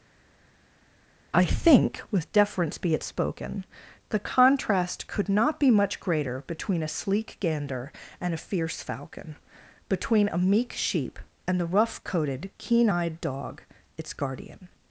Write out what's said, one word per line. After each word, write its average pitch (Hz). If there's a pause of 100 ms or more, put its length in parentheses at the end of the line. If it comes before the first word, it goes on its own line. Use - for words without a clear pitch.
(1400)
I 185
think - (120)
(with 180
deference 185
be 165
it 156
spoken) - (460)
the 208
contrast 247
could -
not 226
be 277
much 202
greater 139
between 170
a 156
sleek -
gander 147 (300)
and 180
a 160
fierce 165
falcon: 143 (540)
between 208
a 180
meek 202
sheep - (260)
and 180
the 175
rough 196
coated 151
keen 233
eyed 170
dog, 135 (340)
its -
guardian. - (220)